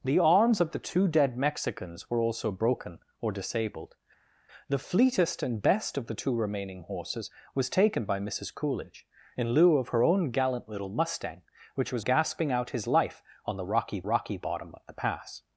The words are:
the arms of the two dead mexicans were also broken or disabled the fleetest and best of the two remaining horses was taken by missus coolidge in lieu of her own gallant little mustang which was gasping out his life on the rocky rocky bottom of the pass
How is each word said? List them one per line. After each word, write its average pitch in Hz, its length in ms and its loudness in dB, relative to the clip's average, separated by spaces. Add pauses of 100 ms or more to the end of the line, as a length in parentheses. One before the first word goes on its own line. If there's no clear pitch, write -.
the 135 160 2
arms 190 400 4
of 160 120 2
the 131 80 -6
two 190 280 0
dead 139 300 2
mexicans 117 720 -4
were 120 100 2
also 113 320 0
broken 95 460 -2 (220)
or 110 120 0
disabled 104 640 -4 (720)
the 139 100 0
fleetest 190 640 2
and 117 200 -2
best 208 340 2
of 123 120 -2
the 120 60 -4
two 123 220 -2
remaining 101 460 -2
horses 95 480 -6 (240)
was 135 160 0
taken 190 340 2
by 98 160 -2
missus 101 300 -6
coolidge - 560 -4 (320)
in 117 140 0
lieu 160 260 6
of 127 120 -2
her 120 140 4
own 165 280 2
gallant 131 360 0
little 101 220 -4
mustang 95 500 -4 (340)
which - 180 0
was 117 120 -2
gasping 143 520 0
out 123 200 -2
his 110 160 -4
life 131 360 0 (220)
on 101 100 -2
the 95 100 -4
rocky 101 380 0
rocky 104 360 -2
bottom 85 360 -6
of - 140 -20
the - 60 -18
pass - 480 -6 (160)